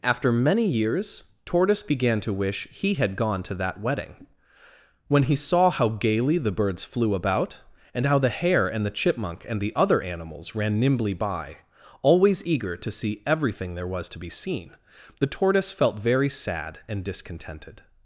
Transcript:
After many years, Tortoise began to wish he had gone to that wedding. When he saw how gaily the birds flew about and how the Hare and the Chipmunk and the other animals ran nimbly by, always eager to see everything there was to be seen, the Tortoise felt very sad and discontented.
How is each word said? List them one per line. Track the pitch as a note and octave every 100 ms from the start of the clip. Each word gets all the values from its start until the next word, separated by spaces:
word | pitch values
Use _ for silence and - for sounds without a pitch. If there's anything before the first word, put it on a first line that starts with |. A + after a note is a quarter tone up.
After | B2 A#2+ C3+
many | A#2 C3+ G#3
years, | A3 A2+ G#2+ D3 G#3+ - - _
Tortoise | - F3 F#3 G#3
began | - C#3 B2 A2
to | A2
wish | G2 G2 G2+ -
he | - G3
had | D#3+ G#2+
gone | G2 A2 F#2+
to | -
that | F#2 F#2 F#2
wedding. | A2 C#3 - - - _ _ _ - _ _ _ _
When | C#3+
he | C3+
saw | C#3+ - F3 F#3
how | - A#2
gaily | A2 A2+ A2 C3 E3+
the | A#2
birds | F#2 G2+ F2+
flew | - B2 A2+
about | G2 F#2+ F#2+ F3+ - - - -
and | B2
how | C#3 C#3+
the | C3
Hare | - F3 D#3+ F2+
and | A2
the | G#2 -
Chipmunk | F3+ C3 F#2 E2+
and | - G#2+
the | G#2
other | B2+ G3+ C#3+
animals | F2+ E2+ E2 D2+ E2+
ran | G#2+ G#2+ G#2
nimbly | C3 B2+ G#2
by, | F#2 G#2 F2 C#2+ D#2+ _ _ - -
always | C#3 F3+ G3 F#3+
eager | E3+ C#3+ F#2 F2
to | -
see | - A2 G#2+ -
everything | D#3+ C#3 - F2+
there | F2 F2+
was | F#2 E2+
to | E2+
be | E2+
seen, | - F#3+ C#3 E2+ - _ - - -
the | C#3
Tortoise | - F#3+ G3 F#3+
felt | - B2+ G2+
very | A2+ B2+ C#3
sad | - - E2 D#2 - -
and | G2+
discontented. | F#2 F2+ - E2 - D#2 - - _ _